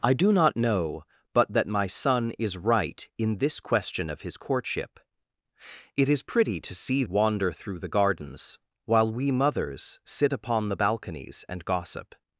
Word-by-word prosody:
I 120 Hz, +2 st, +6 dB
do 190 Hz, +11 st, +4 dB
not 165 Hz, -, +5 dB
know 100 Hz, -10 st, 0 dB, 0.3 s
but -, -, +4 dB
that -, -, +3 dB
my 100 Hz, -1 st, 0 dB
son 120 Hz, +3 st, +2 dB
is 105 Hz, -5 st, -2 dB
right 110 Hz, +2 st, 0 dB
in 110 Hz, -2 st, 0 dB
this 145 Hz, +7 st, +1 dB
question -, -, 0 dB
of -, -, -7 dB
his -, -, -7 dB
courtship. -, -, -3 dB, 1.0 s
It 140 Hz, 0 st, +3 dB
is 145 Hz, -2 st, +3 dB
pretty 230 Hz, -2 st, +1 dB
to 90 Hz, -, -6 dB
see 130 Hz, +8 st, +1 dB
wander 105 Hz, -5 st, +1 dB
through 100 Hz, -4 st, -9 dB
the -, -, -7 dB
gardens, 95 Hz, -9 st, 0 dB, 0.3 s
while 110 Hz, 0 st, +4 dB
we 130 Hz, +5 st, -1 dB
mothers 130 Hz, -, -1 dB
sit 145 Hz, -1 st, +2 dB
upon 115 Hz, -5 st, -1 dB
the 100 Hz, -, -2 dB
balconies 100 Hz, -9 st, -2 dB
and 90 Hz, -2 st, -9 dB
gossip. 90 Hz, -2 st, -3 dB
110 Hz, 165 wpm, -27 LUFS, 95-130 Hz, 1.0 s, I